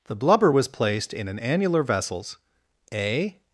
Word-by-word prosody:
The -, -, -9 dB
blubber 210 Hz, -, +5 dB
was 135 Hz, -3 st, +3 dB
placed 110 Hz, -5 st, -3 dB
in 110 Hz, -3 st, -8 dB
an 100 Hz, +3 st, -8 dB
annular 165 Hz, +6 st, +1 dB
vessels, 95 Hz, -7 st, -4 dB, 0.6 s
A. 150 Hz, -, -3 dB
125 Hz, 155 wpm, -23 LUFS, 105-170 Hz, 0.6 s, blubber